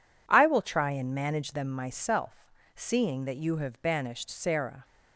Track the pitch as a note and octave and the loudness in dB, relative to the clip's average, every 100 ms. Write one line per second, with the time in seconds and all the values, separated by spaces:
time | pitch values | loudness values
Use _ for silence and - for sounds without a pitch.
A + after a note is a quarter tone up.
0 | _ _ - A3+ D#4 C4 - E3 C#3+ C#3 | _ _ 4 6 8 4 2 0 0 -2
1 | B2+ C3+ C#3+ D3+ C#3 D3 C3+ C3 B2+ - | -2 -2 -2 -2 -4 -6 -4 -4 -6 -6
2 | - G#3 - - - - _ - - B3 | 0 0 -2 -14 -20 -20 _ -14 -2 0
3 | A#3 C3 C3+ C3 D#3+ D#3+ C#3 A#2+ E3 D#3 | 2 0 -4 -2 -2 -2 -4 -2 -2 0
4 | B2+ A#2+ - - F3+ D#3 A#2+ C3+ - _ | -2 -8 -12 -6 0 0 -2 -8 -20 _
5 | _ | _